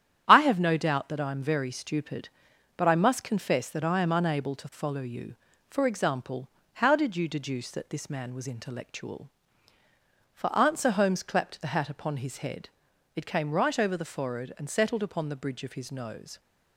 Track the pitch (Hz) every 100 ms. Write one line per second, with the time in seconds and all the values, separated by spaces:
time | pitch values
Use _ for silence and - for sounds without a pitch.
0 | _ _ - 233 302 180 175 160 160 139
1 | - 151 139 139 135 147 131 - - 151
2 | - 131 - _ _ _ _ - 170 165
3 | 214 262 - 202 - 143 - 160 160 185
4 | 170 170 175 147 135 139 - - 151 139
5 | 127 120 123 - _ _ _ - 262 208
6 | 175 131 - 127 131 _ _ - 247 302
7 | 294 175 165 151 135 127 - - - 147
8 | - 139 123 127 127 117 139 123 - -
9 | - - 139 _ _ _ _ _ _ _
10 | _ _ _ _ - - 277 311 - 196
11 | 196 185 - 185 - - 147 165 143 -
12 | 156 143 131 - 135 - - _ _ _
13 | _ - - 175 151 160 277 262 208 180
14 | 170 - 131 120 127 - 147 - 220 226
15 | 202 175 151 139 143 131 135 - 123 131
16 | 117 107 - - _ _ _